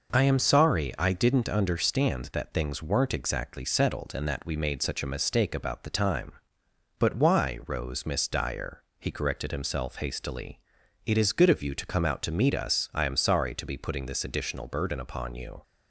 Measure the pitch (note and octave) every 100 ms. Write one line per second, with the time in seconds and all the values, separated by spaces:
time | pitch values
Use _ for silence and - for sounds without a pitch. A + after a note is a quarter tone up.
0 | _ B2+ C#3 C3+ - C#3+ D#3+ F#2 C#2 -
1 | F#2 F#2 B2 C3 A2+ G2 F#2 E2+ - C3+
2 | C#3 C2 C2 - - E2+ D2+ C#2+ D#2 G#2+
3 | C3+ D2+ - C2 B1 - B1+ - C#3 -
4 | - C#2 D2+ C#2 - D#2 D2+ C#2 - -
5 | C2+ C#2 - A#2 G#2+ C#2+ C2+ A#1 - -
6 | G2+ C#2+ G1+ - _ _ _ _ _ _
7 | A#2 A2 D3+ F3+ C#2 A1+ - C2 B1 B1+
8 | - C2+ - B1 A#1+ G#1 G1+ - _ _
9 | - - D2 C2+ D2 C#2+ C2+ D2 B1+ -
10 | C#2+ - C#2+ B1+ G1+ - _ _ _ _
11 | - G#2+ G#2+ - F3+ - C#2+ C#2 - F2+
12 | E2 - - E2 C3+ - A1 - - -
13 | C#2+ C2+ - F2+ C2 A#1 D2 C2+ - C#2
14 | C2+ C2+ C2 D2 - C#2 A#1 D2 F2 C#2
15 | B1+ C2 B1 A#1+ A1+ G1+ - _ _